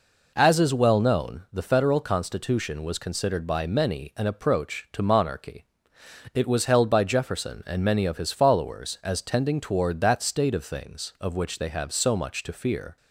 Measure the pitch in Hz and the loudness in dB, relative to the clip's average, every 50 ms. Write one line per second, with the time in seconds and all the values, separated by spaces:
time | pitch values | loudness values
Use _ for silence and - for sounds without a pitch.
0 | _ _ _ _ _ _ _ - 135 160 165 160 170 139 131 120 120 117 110 104 | _ _ _ _ _ _ _ 4 6 6 6 6 2 2 4 4 6 6 6 6
1 | 107 127 117 85 65 58 60 85 - _ - 92 - - 127 131 135 139 143 151 | 4 4 2 2 -2 -6 -12 -14 -16 _ -8 -8 0 2 2 4 4 4 2 0
2 | 147 - 101 90 98 - - 95 - - 123 113 - - 76 76 78 82 85 - | 0 0 -2 -2 0 -4 -8 -6 -2 -2 -2 -2 -2 -4 -8 -6 -6 -6 -6 -6
3 | - 92 87 - - 98 92 87 82 82 80 80 80 82 98 143 156 120 80 67 | -6 -6 -6 -2 -2 -2 -2 -2 -2 -2 -2 -2 -2 -2 0 0 0 0 -2 -6
4 | 71 73 _ - 107 104 104 _ - 151 127 82 73 - - - - _ - - | -8 -12 _ -4 -4 -4 -4 _ 0 0 0 0 -2 -6 -10 -12 -12 _ -6 -4
5 | 98 98 110 110 90 73 67 - - - - - _ _ _ _ _ _ _ _ | 2 4 4 4 2 0 -6 -10 -14 -18 -18 -18 _ _ _ _ _ _ _ _
6 | - - - - - - _ 127 123 123 123 117 - - 123 123 120 107 117 107 | -20 -20 -20 -20 -20 -6 _ -4 0 0 0 0 2 4 4 4 6 4 4 2
7 | 101 95 127 127 127 - 98 - - - 62 - - - 87 92 92 104 107 107 | 2 2 0 0 0 -2 -6 -8 -6 -10 -10 -12 -10 -4 -2 0 2 2 2 2
8 | 98 87 82 - 85 - - - 139 139 123 87 71 65 52 52 62 - - _ | 0 -2 -2 -4 -6 -8 0 4 4 4 4 4 0 -4 -10 -10 -10 -12 -12 _
9 | - 95 92 - - - - 123 135 143 151 151 - - 101 90 90 87 85 80 | -6 -6 -6 -6 -4 -2 -2 0 0 0 -2 -4 -2 -2 0 0 0 0 0 2
10 | 98 107 120 - - - - 147 143 139 110 85 - - - - - - - - | 2 2 2 2 -2 -4 -2 0 0 0 0 -2 -6 -6 -10 -10 -10 -12 -12 -12
11 | - - _ _ - 92 85 90 87 - - - 85 82 78 80 71 78 - - | -12 -12 _ _ -6 -4 -2 -2 -4 -4 -4 -6 -6 -6 -4 -6 -6 -4 -4 0
12 | - 131 113 92 76 64 - - - - - - - 127 107 - - - - _ | 0 0 0 0 -2 -6 -8 -10 -10 -10 -12 -6 -4 -4 -4 -4 -6 -12 -18 _
13 | _ _ | _ _